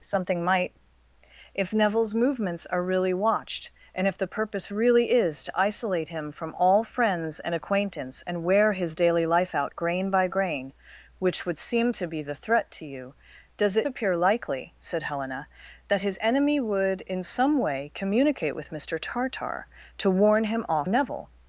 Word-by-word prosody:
"Something 185 -2 -1
might?" 180 0 +1 0.8
"If 195 +1 -3
Neville's 215 +1 +2
movements 225 - 0
are 180 - -2
really 185 0 0
watched, 215 +5 -1 0.2
and 185 +1 0
if 195 - -1
the 190 - -1
purpose 205 +1 -4
really 235 +3 +4
is 170 -11 +2
to - - -3
isolate 190 -4 +1
him 155 -2 -7
from 160 +2 -9
all 190 +4 +5
friends 185 -10 -1
and 170 - -5
acquaintance 185 -6 -1
and 175 -1 -5
wear 205 +4 +4
his 175 -4 -3
daily 170 -1 +3
life 175 +2 +2
out 145 - -2
grain 175 +3 -1
by 190 -1 +3
grain 165 -9 -3 0.5
(which 185 -1 +1
would 175 -4 -1
seem 235 0 +3
to 185 -6 -3
be 160 -2 -6
the 145 0 -6
threat 225 +11 0
to 160 - -3
you), 130 -2 -12 0.4
does 205 0 +3
it 220 - +3
appear 225 -10 -1
likely," 185 - 0
said 165 -2 0
Helena, 135 0 -6 0.4
"that 200 -1 +1
his 200 -1 -2
enemy 280 +6 +2
would 195 -5 -1
in 185 -1 -5
some 265 +10 +4
way 145 - -3
communicate 200 - 0
with 155 - -10
Mister 155 +1 -3
Tartar 245 +10 -5 0.3
to 200 - +3
warn 210 +3 +4
him 225 +1 -2
off 160 +1 0
Neville? 255 +5 -1
185 Hz, 175 wpm, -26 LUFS, 170-215 Hz, 0.8 s, all